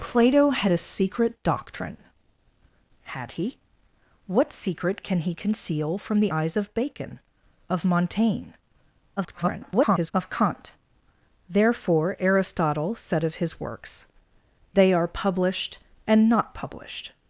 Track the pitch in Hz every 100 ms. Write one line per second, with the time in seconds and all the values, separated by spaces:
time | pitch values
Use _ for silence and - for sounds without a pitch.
0 | - 233 240 285 285 262 202 175 - -
1 | 196 - 233 - - 131 - - - -
2 | _ _ _ _ _ _ _ _ _ _
3 | - 139 123 - 202 - _ _ _ _
4 | _ _ - 190 - - 196 170 175 208
5 | - 175 160 165 208 214 - 151 151 190
6 | - 208 208 160 160 214 202 - 277 -
7 | - 127 _ _ _ _ _ 180 185 175
8 | 175 - 226 185 - - _ _ _ _
9 | _ - 180 - 175 - - 196 277 175
10 | 165 190 - - 196 - - _ _ _
11 | _ _ _ _ _ 185 220 233 - 165
12 | 165 - 185 190 190 - 160 147 156 226
13 | - 165 160 - 165 - 135 113 - -
14 | - _ _ _ _ _ _ 190 190 175
15 | 170 - 196 180 180 185 - - _ -
16 | - 220 226 226 - - - - - -
17 | - _